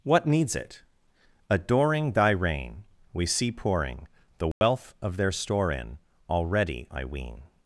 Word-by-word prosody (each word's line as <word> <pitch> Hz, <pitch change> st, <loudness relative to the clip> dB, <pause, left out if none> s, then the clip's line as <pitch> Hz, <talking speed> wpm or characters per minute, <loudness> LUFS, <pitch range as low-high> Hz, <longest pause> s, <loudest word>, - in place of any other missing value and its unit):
What 165 Hz, +5 st, +5 dB
needs 150 Hz, -3 st, +3 dB
it? -, -, -9 dB, 0.7 s
Adoring 145 Hz, -, +3 dB
Thy 105 Hz, -1 st, +6 dB
reign, 90 Hz, -, -2 dB, 0.3 s
we 85 Hz, -, -1 dB
see 120 Hz, +8 st, +2 dB
pouring 80 Hz, -, -3 dB, 0.3 s
The 80 Hz, -, -2 dB
wealth 110 Hz, +10 st, +1 dB
of 100 Hz, -5 st, -5 dB
their 95 Hz, -2 st, +1 dB
store 95 Hz, -1 st, 0 dB
in 65 Hz, -3 st, -9 dB, 0.3 s
Already, 85 Hz, -5 st, 0 dB
I 65 Hz, -, -7 dB
ween. 65 Hz, -3 st, -11 dB
95 Hz, 140 wpm, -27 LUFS, 80-120 Hz, 0.7 s, Thy